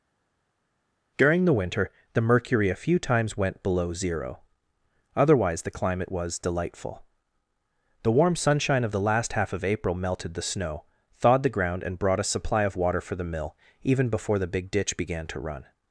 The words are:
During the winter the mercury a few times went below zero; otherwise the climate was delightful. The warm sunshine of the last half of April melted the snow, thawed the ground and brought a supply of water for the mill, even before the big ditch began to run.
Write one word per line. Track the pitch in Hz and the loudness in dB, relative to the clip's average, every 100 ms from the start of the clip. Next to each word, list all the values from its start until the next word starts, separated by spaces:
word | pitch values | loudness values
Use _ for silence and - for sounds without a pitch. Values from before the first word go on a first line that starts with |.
| _ _ _ _ _ _ _ _ _ _ _ - | _ _ _ _ _ _ _ _ _ _ _ 4
During | 135 175 | 4 6
the | 180 | 4
winter | 120 90 101 92 _ _ | 2 0 -2 -4 _ _
the | - | 0
mercury | 113 135 - 113 101 | 4 4 4 2 2
a | 87 | 0
few | - 175 | 0 0
times | - 120 107 - | 2 0 0 -2
went | 95 - | -2 -2
below | 101 90 87 | -2 0 -2
zero; | 87 92 80 64 - _ _ _ _ _ _ _ | -4 -4 -4 -6 -12 _ _ _ _ _ _ _
otherwise | - 147 139 92 82 | 0 4 6 4 -2
the | - - | -8 -4
climate | 95 92 92 | -2 -2 -4
was | 90 87 - | -4 -4 -4
delightful. | 87 87 87 - - - - _ _ _ _ _ _ _ _ _ | -4 -2 -4 -8 -12 -12 -20 _ _ _ _ _ _ _ _ _
The | 113 | 2
warm | 117 175 | 4 4
sunshine | 170 147 147 - 135 113 | 2 2 2 2 0 0
of | |
the | 101 | 0
last | 104 110 113 | 0 0 0
half | - 98 | -2 -2
of | 92 | -2
April | 90 107 98 | -2 -2 -2
melted | 90 92 92 - 82 | -2 -4 -4 -6 -8
the | - | -6
snow, | 107 85 76 _ _ _ _ | -6 -6 -8 _ _ _ _
thawed | 120 131 | 4 4
the | 135 | 2
ground | 104 90 90 | 0 0 -2
and | - 90 | -6 -2
brought | 95 95 | 0 2
a | 101 | 0
supply | 107 - 110 | -2 0 0
of | 104 95 | 0 0
water | 90 104 | 0 0
for | - 90 | -4 -6
the | 85 | -6
mill, | 80 78 _ _ _ | -6 -8 _ _ _
even | - 131 123 | 0 2 2
before | 107 - 104 | -2 0 0
the | 90 | 0
big | 92 92 | -4 -2
ditch | 101 95 - | -2 -2 -4
began | 82 82 80 | -6 -6 -8
to | - | -8
run. | 76 69 - _ _ | -8 -10 -14 _ _